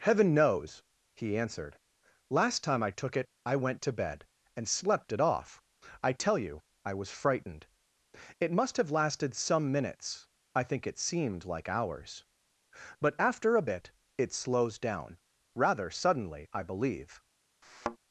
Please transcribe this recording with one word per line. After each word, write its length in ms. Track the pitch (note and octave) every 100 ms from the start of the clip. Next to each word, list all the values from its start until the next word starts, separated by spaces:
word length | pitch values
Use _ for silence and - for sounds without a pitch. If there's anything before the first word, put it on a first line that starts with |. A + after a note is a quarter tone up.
"Heaven 300 | - G#3+ G3
knows!" 480 | D3+ D3 F#2 C#2+ - _ _ _
he 240 | - A2+ G#2+
answered. 420 | A#2 - D2 - _ _ _ _ _
"Last 340 | C#3+ A#3 -
time 180 | - B2+
I 80 | G#2+
took 280 | - C3+ C3+
it 120 | B2+ _
I 120 | B2 C#3
went 240 | B2+ A#2+
to 100 | -
bed 340 | G#2+ F2 C#2+ - _ _
and 100 | -
slept 460 | A2 - F#3 G3+ -
it 80 | A2
off. 420 | D#3 E2 - - _ _ - -
I 120 | B2+
tell 260 | C3 G3 G3
you, 220 | F#2 D2+ _ _
I 80 | G#2
was 180 | G2 F#2+
frightened. 560 | - C#3+ B2+ F#2+ D#2 - _ _ _ _ - - -
It 140 | E3+
must 240 | F3 B3 -
have 140 | E3+
lasted 440 | D#3 D3+ - C#3+
some 380 | - - E3 C#3+
minutes, 560 | C#3 A2+ - - - - _ _
I 80 | C3
think 240 | B2 C3 -
it 100 | -
seemed 460 | - F3 C3+ F2+
like 240 | F2+ D#2+ E2+
hours. 560 | G#2 G#2 C#2 - - _ _ _ _ _ - - -
But 180 | D3 -
after 380 | A3 A#3+ A3 A3+
a 100 |
bit 280 | C3+ F2+ - _ _ -
it 160 | A#2+
slows 440 | - - B2 A#2 A2
down 400 | A#2 F#2+ A#1 F2 _ _ _
rather 360 | A#2 D#3 C#3+ F2
suddenly, 560 | - F3 D#3 F#2+ D2 D2+
I 120 | G#2
believe." 580 | F2+ F#2+ C3+ D#2+ C2+ - _ _ _ _ - - A#3+ A#3 _